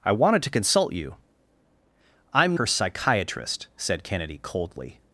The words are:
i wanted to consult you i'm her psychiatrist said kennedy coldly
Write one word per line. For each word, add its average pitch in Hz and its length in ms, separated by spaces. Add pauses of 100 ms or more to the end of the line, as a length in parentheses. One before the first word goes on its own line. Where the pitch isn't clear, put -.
i 95 100
wanted 165 300
to - 60
consult 160 440
you 73 240 (1160)
i'm 170 240
her 127 120
psychiatrist - 1080
said - 260
kennedy 78 400
coldly 67 580 (140)